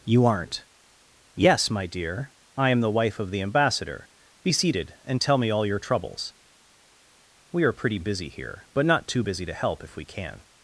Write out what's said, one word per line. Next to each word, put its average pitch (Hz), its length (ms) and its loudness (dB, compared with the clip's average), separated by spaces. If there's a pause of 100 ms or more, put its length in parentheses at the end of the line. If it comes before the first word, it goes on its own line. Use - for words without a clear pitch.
"You 120 220 6
aren't" 95 400 0 (680)
"Yes, 165 340 4
my 98 180 -2
dear, 90 460 -6 (240)
I 135 120 2
am 123 120 4
the 113 100 2
wife 113 280 0
of 95 120 -4
the 98 100 -2
ambassador. 101 680 0 (340)
Be 185 80 0
seated 151 420 -2 (120)
and 127 160 -2
tell 143 160 2
me 120 120 0
all 107 160 0
your 101 140 -2
troubles. - 540 -6 (1200)
We 170 120 0
are 123 80 4
pretty 107 260 -2
busy 90 300 -4
here, 62 460 -14
but 143 120 2
not 165 220 2
too 123 140 -2
busy 92 240 -4
to 82 80 -8
help 87 300 -4
if - 140 -16
we 78 80 -10
can." 76 380 -12 (200)